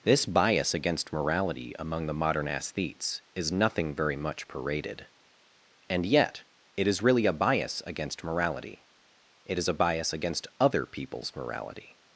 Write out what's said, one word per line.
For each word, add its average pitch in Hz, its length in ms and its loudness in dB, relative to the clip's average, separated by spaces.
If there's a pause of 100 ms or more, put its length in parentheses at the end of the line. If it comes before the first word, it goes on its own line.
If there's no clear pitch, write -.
This 127 220 4
bias 90 480 2
against 85 400 -2
morality 76 640 -2
among 80 300 -4
the 76 60 -2
modern 76 340 0
aesthetes - 720 -4 (140)
is 80 160 -2
nothing 92 420 2
very 76 220 0
much 73 320 -6
paraded. 71 580 -4 (840)
And 90 200 0
yet - 360 2 (320)
it 98 120 2
is 98 160 2
really 120 240 6
a 90 60 4
bias 92 520 0
against 80 380 -6
morality; 82 600 -2 (600)
it 90 140 -2
is 82 80 -2
a 90 60 0
bias 82 380 0
against 82 360 -4 (120)
other 107 280 4
people's 65 480 -10
morality. 58 640 -8 (180)